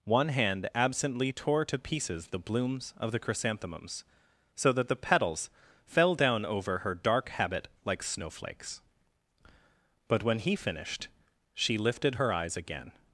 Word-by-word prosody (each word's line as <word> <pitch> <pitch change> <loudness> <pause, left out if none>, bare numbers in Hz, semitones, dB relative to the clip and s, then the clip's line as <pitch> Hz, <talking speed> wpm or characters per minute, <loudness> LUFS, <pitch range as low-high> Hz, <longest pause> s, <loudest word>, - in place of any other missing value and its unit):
One 125 +8 +4
hand 105 -9 +2
absently 130 +2 +2
tore 150 +4 +1
to 140 - -2
pieces 90 - -4
the 95 - -5
blooms 125 +7 -3
of 115 -1 -4
the 120 - -1
chrysanthemums, 105 -7 -4 0.5
so 135 - +5
that 125 -1 0
the - - +3
petals - - +2 0.4
fell 170 +2 +6
down 120 -9 +4
over 95 -3 -2
her 95 -2 -2
dark 90 - +2
habit - - -2 0.2
like - - -2
snowflakes. - - -7 1.3
But 110 -2 +2
when 115 -1 +2
he 185 - +1
finished, - - -5 0.5
she 115 - +2
lifted 120 +4 +1
her 125 -2 +2
eyes 85 0 -2
again. - - -8
120 Hz, 145 wpm, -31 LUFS, 105-135 Hz, 1.3 s, fell